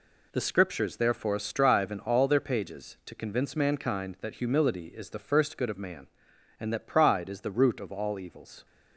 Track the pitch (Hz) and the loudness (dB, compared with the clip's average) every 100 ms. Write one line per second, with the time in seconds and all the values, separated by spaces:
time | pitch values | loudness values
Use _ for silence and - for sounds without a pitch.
0 | _ _ _ 123 - - 185 - 101 - | _ _ _ -4 0 4 2 2 -4 0
1 | 117 120 107 104 - - 135 107 98 104 | 0 0 -2 -2 -4 2 4 4 2 -4
2 | 110 120 135 143 - 120 90 76 - - | 0 2 4 2 2 -4 -2 -10 -14 -18
3 | - - 110 107 139 156 143 143 - 98 | -16 -8 -4 -2 -2 0 0 0 -2 -4
4 | 95 92 110 - 120 143 143 90 82 110 | -6 -8 -10 -4 0 2 2 0 -10 -12
5 | 101 107 - 151 147 - 120 98 95 80 | -10 -12 0 2 2 -2 -4 -4 -8 -10
6 | 67 _ _ _ _ _ 110 110 - 160 | -16 _ _ _ _ _ -4 -4 0 4
7 | 151 98 87 98 107 98 131 - 92 98 | 4 4 -2 -6 -4 2 2 2 -8 -4
8 | 104 98 90 78 71 - _ _ _ | -4 -4 -8 -14 -20 -20 _ _ _